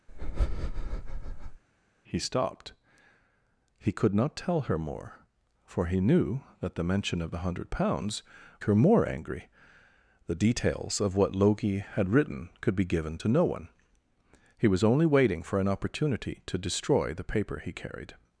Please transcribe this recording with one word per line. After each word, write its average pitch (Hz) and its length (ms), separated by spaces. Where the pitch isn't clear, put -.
He 92 120
stopped. - 520
He 104 100
could 98 240
not 120 220
tell 170 260
her 90 160
more, 71 400
for 92 220
he 95 140
knew 117 400
that 90 160
the 85 80
mention 92 360
of 82 120
the 87 60
hundred 87 300
pounds 107 540
her 104 100
more 131 340
angry; 67 400
the 87 80
details - 680
of 95 160
what 98 180
Logie 101 440
had 98 320
written 101 400
could 104 140
be 95 100
given 82 340
to - 100
no 151 160
one. 82 240
He - 80
was 95 160
only 127 240
waiting 127 380
for 98 160
an 98 80
opportunity 101 800
to - 120
destroy 90 560
the - 160
paper 98 300
he - 120
carried. - 420